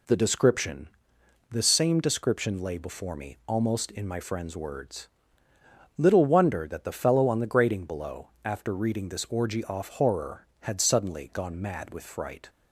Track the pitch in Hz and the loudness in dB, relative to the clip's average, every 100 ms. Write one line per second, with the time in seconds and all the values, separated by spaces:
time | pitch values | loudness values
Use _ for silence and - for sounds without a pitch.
0 | - 110 107 - 127 120 - 71 73 _ | 2 2 2 6 6 6 0 -8 -14 _
1 | _ _ _ _ _ 117 - - 165 165 | _ _ _ _ _ -2 2 4 4 2
2 | 156 - - 110 113 95 92 87 90 - | 2 0 -2 0 -2 -4 -4 -6 -8 -8
3 | 92 76 69 64 - 113 113 117 - - | -8 -8 -12 -14 -4 0 0 0 -4 -8
4 | 101 90 - 92 85 80 78 69 69 - | -6 -6 -6 -6 -6 -8 -8 -10 -12 -16
5 | - _ _ _ _ _ _ - _ - | -18 _ _ _ _ _ _ -20 _ 2
6 | 165 202 143 170 175 95 80 80 - - | 6 6 6 6 4 2 -6 -8 -8 0
7 | 127 131 135 113 117 127 120 101 87 78 | 4 4 4 0 2 4 4 0 -6 -8
8 | 76 64 - _ 107 104 - 95 110 107 | -8 -10 -16 _ -8 -6 -4 -2 -2 -2
9 | 95 87 - 117 117 110 - 98 - - | -6 -8 -4 -2 -2 -2 -4 -8 -8 0
10 | 135 92 71 - _ _ - 92 - 117 | 2 2 -6 -12 _ _ -8 -2 2 2
11 | 101 78 67 - 90 85 101 80 - 82 | 0 -8 -8 -6 -6 -6 -6 -8 -10 -12
12 | - - 69 - - _ _ | -12 -8 -8 -10 -20 _ _